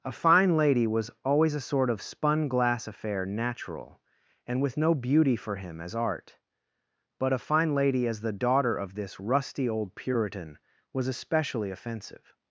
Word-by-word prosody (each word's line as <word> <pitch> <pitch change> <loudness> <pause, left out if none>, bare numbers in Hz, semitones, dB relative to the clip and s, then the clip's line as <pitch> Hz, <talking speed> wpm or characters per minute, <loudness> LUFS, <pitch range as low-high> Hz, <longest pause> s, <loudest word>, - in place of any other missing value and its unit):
A 130 - -5
fine 170 +4 +6
lady 140 -7 +4
was 110 +1 -1
always 145 +3 +3
a 150 - -3
sort 130 -1 0
of 115 -4 -1
spun 150 0 0
glass 120 -3 +1
affair 105 -2 -4
natural, 115 +5 -6 0.5
and 125 +1 -1
with 140 -3 -1
no 160 +2 +3
beauty 135 0 +3
for 105 -3 -6
him 90 -4 -10
as 85 +4 -9
art; 115 0 -4 0.8
but 130 0 +1
a 130 - +3
fine 155 +3 +1
lady 135 -3 +2
as 110 -2 -4
the 115 0 -2
daughter 125 +4 +2
of 100 -1 -7
this 100 -3 -8
rusty 130 +4 -1
old 110 -4 -3
Puritan 100 - -4 0.3
was 130 -1 -2
especially 130 -4 -1
offensive. 110 +3 -10
125 Hz, 170 wpm, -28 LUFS, 110-140 Hz, 0.8 s, fine